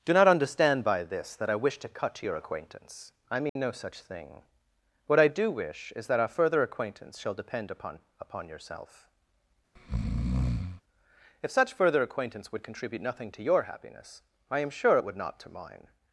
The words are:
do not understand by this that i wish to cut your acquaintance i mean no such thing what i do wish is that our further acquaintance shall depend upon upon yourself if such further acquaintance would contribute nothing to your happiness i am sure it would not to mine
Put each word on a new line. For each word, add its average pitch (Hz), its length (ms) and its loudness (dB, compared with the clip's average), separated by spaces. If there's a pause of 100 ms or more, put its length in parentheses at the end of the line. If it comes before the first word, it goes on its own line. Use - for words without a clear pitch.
do 165 100 0
not 190 140 10
understand 147 560 4
by 98 200 2
this 85 320 -6
that 107 140 -2
i 107 60 2
wish 127 240 0
to 92 100 -12
cut - 340 -6
your 95 120 -2
acquaintance - 760 -10 (180)
i 123 100 -2
mean 143 200 -4
no 127 120 -2
such - 300 -10
thing 78 400 -14 (640)
what 151 140 6
i 156 80 8
do 196 240 0
wish 90 440 -8
is 113 120 -8
that 123 120 4
our 113 80 4
further 160 360 4
acquaintance - 560 -6
shall 104 160 -2
depend 107 340 -6
upon 85 300 -10 (200)
upon 87 300 -10
yourself - 580 -14 (2250)
if 143 80 -4
such 262 220 2
further 156 280 4
acquaintance 113 500 -6
would 107 120 -8
contribute 110 400 -8
nothing 120 300 -8
to 107 100 -14
your 156 200 2
happiness - 600 -16 (260)
i 139 100 -2
am 143 120 -4
sure 196 260 6
it 131 80 4
would 95 140 -8
not 95 240 -8
to - 80 -18
mine 87 380 -16 (260)